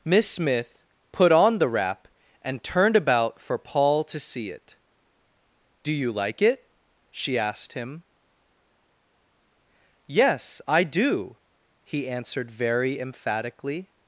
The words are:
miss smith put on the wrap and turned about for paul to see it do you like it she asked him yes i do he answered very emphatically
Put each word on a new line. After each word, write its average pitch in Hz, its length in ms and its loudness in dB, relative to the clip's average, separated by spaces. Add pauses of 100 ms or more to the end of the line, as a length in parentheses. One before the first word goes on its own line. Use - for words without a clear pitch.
miss 196 240 4
smith 131 600 -4 (260)
put 175 220 6
on 202 260 6
the 156 80 2
wrap 101 400 -2 (340)
and 131 220 -8
turned 208 320 2
about 127 460 2
for 123 180 -6
paul 147 460 0
to 151 160 -10
see 110 280 -6
it - 280 -16 (1040)
do 151 80 -4
you 135 220 -2
like 101 280 -2
it 240 320 0 (380)
she - 260 -4
asked 107 360 -4
him 135 320 -12 (2000)
yes 170 600 0
i 160 160 4
do 160 540 -2 (460)
he 143 240 -6
answered 123 440 -8
very 120 480 -2
emphatically 127 920 -8 (140)